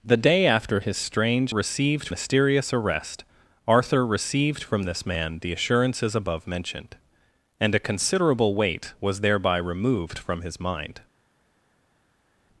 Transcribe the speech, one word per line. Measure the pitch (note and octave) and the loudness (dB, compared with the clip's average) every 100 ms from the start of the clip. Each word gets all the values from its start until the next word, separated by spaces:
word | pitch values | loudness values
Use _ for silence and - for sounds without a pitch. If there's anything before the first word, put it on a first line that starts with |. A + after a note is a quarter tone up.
The | A2+ A#2+ | 4 4
day | C#3 F3+ F3+ | 6 4 4
after | A2+ - G2+ | 2 2 -2
his | G#2 | 0
strange | F#2+ - - A2+ B2 C3 | -4 -4 0 2 2 0
received | G#2+ F#2+ - C#3 D3 - | 0 -2 0 0 0 -4
mysterious | - - C3+ C#3 C#3 - | -8 0 2 4 2 0
arrest, | B2 G#2 D#2 - - - _ _ _ - | -2 0 -2 -6 -18 -20 _ _ _ 4
Arthur | A#2 - C#3 | 4 4 0
received | B2 G2+ - C#3 C#3+ D3 | 2 0 0 0 0 -2
from | - G#2 | -4 -2
this | F#2 E2+ - | -2 -4 -4
man | E2+ D#2+ D#2+ | -4 -4 -6
the | F2+ | -6
assurances | E2 - A#2+ B2+ A#2+ A2+ A2 | -6 0 2 0 -2 -2 -2
above | F#2+ E2 F2+ | -4 -6 -4
mentioned; | F2+ F2+ - - - _ _ _ _ _ _ | -6 -6 -12 -16 -20 _ _ _ _ _ _
and | A2 G#2 | 0 0
a | |
considerable | - G2+ - F#3 E3+ B2 A2 G2+ | -2 -4 -2 2 2 4 2 2
weight | G2+ D#2 - - | 0 -2 -10 -4
was | G2 G2 | -4 0
thereby | G#2 G#2 F#2 F2 | 2 2 2 0
removed | F2 F2+ A#2 A2+ E2 - | -2 -2 0 0 -4 -8
from | - F2 | -6 -6
his | F2 - | -6 -6
mind. | F2+ E2 D2+ - _ _ _ _ _ _ _ _ _ _ _ _ _ _ _ _ | -6 -6 -8 -14 _ _ _ _ _ _ _ _ _ _ _ _ _ _ _ _